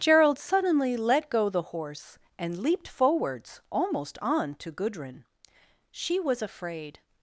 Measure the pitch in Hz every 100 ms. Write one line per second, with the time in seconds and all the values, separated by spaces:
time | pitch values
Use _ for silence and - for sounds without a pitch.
0 | 311 320 302 285 - 381 370 302 262 240
1 | 226 277 - 233 208 185 160 170 151 147
2 | - - _ - 170 175 254 349 - -
3 | 262 330 156 127 - - _ 214 392 196
4 | 147 - 214 302 151 147 170 151 208 202
5 | 135 135 _ _ - _ _ _ _ -
6 | - 359 320 247 208 - 175 165 151 -
7 | _ _